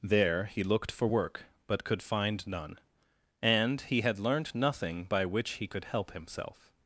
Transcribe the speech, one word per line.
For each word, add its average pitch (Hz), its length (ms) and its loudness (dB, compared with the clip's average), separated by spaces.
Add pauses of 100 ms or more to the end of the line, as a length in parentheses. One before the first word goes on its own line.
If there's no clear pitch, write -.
There 98 420 4
he 104 180 -4
looked 104 280 2
for - 160 0
work, 107 380 0 (240)
but 101 160 -2
could 104 180 -2
find 104 460 -2
none, 82 320 -8 (640)
and 113 380 4
he 123 180 0
had 110 180 2
learnt 131 380 -2
nothing 92 540 -2
by 95 160 2
which 98 280 -2
he 101 140 -8
could - 180 -8
help - 280 -4
himself. - 580 -12 (160)